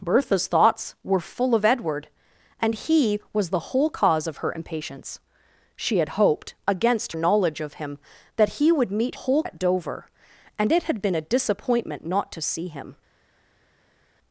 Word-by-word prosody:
Bertha's 195 0 +2
thoughts 195 +7 +3
were 190 -1 +1
full 245 +9 -2
of 220 -2 +3
Edward, 165 - +1 0.5
and 225 0 +1
he 235 -5 +2
was 205 -5 0
the 180 - 0
whole 265 - +1
cause 165 - +2
of 155 - -6
her - - -2
impatience. 155 -4 -8 0.6
She 220 - -1
had 160 -3 +1
hoped, 200 -3 +1
against 225 +3 +1
knowledge 165 -1 +2
of 150 -1 -7
him, 145 -2 -8 0.4
that 215 -2 +3
he 305 +3 +4
would 255 - +2
meet 225 +5 -1
whole 275 +4 +1
at 360 - -10
Dover, 185 -1 -2 0.5
and 210 +5 +2
it 340 0 +4
had 235 - -2
been 190 -4 0
a 160 - -1
disappointment 220 - -1
not 185 +5 -2
to 165 - -9
see 165 +3 -2
him. 150 -5 -12
200 Hz, 165 wpm, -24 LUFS, 165-235 Hz, 0.6 s, he